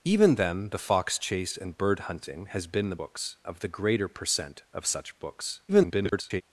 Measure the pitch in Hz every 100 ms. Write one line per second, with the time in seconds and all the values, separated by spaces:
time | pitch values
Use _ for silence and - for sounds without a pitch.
0 | 170 208 208 113 90 90 101 95 - 95
1 | - - - 95 92 - 92 85 98 98
2 | - 85 - 71 98 98 85 101 101 87
3 | 80 - - - - 87 98 - 104 110
4 | 98 - - - 73 - _ - - 73
5 | - - 82 - - - - 202 165 101
6 | 98 101 - 95 _